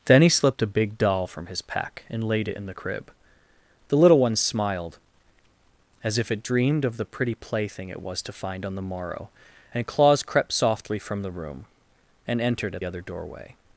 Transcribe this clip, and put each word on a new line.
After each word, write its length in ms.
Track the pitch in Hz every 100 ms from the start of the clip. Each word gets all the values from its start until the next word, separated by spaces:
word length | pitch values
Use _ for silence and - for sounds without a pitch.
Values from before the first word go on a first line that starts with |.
Then 160 | - 131
he 80 | 165
slipped 320 | - 139 -
a 60 | 107
big 300 | 107 107 110
doll 300 | 104 95 90
from 200 | - 87
his 140 | 92
pack 420 | - - - - -
and 180 | 113 110
laid 200 | 110 107
it 100 | -
in 80 |
the 80 | 98
crib. 380 | 92 95 - - _ _ _ _ _ _ _ _
The 60 |
little 240 | 143 175 156
one 160 | 120
smiled, 640 | 110 - 110 101 92 85 - _ _ _ _ _ _ _ _ _ _
as 140 | 113 110
if 140 | 110
it 120 | 107
dreamed 420 | - 123 127 151
of 120 | 131 113
the 80 |
pretty 300 | 107 - 120
plaything 540 | 113 - 110 104 - 92
it 120 | -
was 200 | 92 90
to 100 | -
find 320 | - 95 95
on 100 | 98
the 60 | 95
morrow, 480 | 95 92 87 - - _ - - _
and 140 | 120 120
Claus 360 | - 147 143
crept 300 | - 147 -
softly 460 | - 117 110 - 107
from 240 | - 101
the 80 | 98
room 340 | 87 78 65 - _ _ _ _ _ -
and 140 | 120
entered 340 | 120 120 104
at 100 | 90
other 160 | 90 90
doorway. 580 | 85 87 82 - - - _